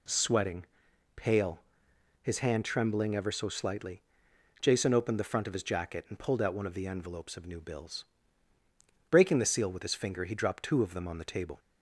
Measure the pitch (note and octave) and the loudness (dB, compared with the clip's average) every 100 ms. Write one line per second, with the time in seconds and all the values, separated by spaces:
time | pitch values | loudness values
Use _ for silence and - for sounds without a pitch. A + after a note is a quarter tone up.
0 | - - - A2+ G2 F2 - _ _ _ | -4 -2 2 2 2 -4 -12 _ _ _
1 | _ - A#2 A2 F#2 D#2+ _ _ _ _ | _ -4 4 4 4 -6 _ _ _ _
2 | _ _ - - B2+ A2+ - B2 A2+ G#2 | _ _ -6 -2 0 0 0 0 2 0
3 | G#2+ G#2 G2+ - G2+ - G2+ G2+ F#2 F2+ | 0 0 -2 -4 -6 -4 -4 -6 -10 -14
4 | _ _ _ _ _ _ - B2 C3+ A#2+ | _ _ _ _ _ _ 4 4 6 4
5 | A#2+ A2 G2+ A2+ G#2 F#2+ - F#2 E2+ E2+ | 4 -2 0 -2 -2 -6 -4 -4 -4 -8
6 | - G2+ - B2+ G2+ G2 G2+ F2+ F#2+ F#2 | -10 -8 -2 2 0 0 -6 -6 -6 -6
7 | F2 E2+ - - E2+ E2+ D#2+ D2+ D#2+ - | -6 -10 -10 -12 -10 -10 -10 -12 -10 -14
8 | - _ _ _ _ _ _ _ _ _ | -14 _ _ _ _ _ _ _ _ _
9 | _ E3 F#3 D3 A2 - G2+ F#2 G#2 - | _ 6 8 4 2 0 -2 -2 -6 -6
10 | G2+ F2+ F2+ G#2+ G2+ - - D3 G2 F2+ | -4 -4 -6 -2 -2 -2 0 2 2 -2
11 | F2 E2 D#2+ G2+ E2+ D2 _ _ | -6 -8 -6 -6 -6 -10 _ _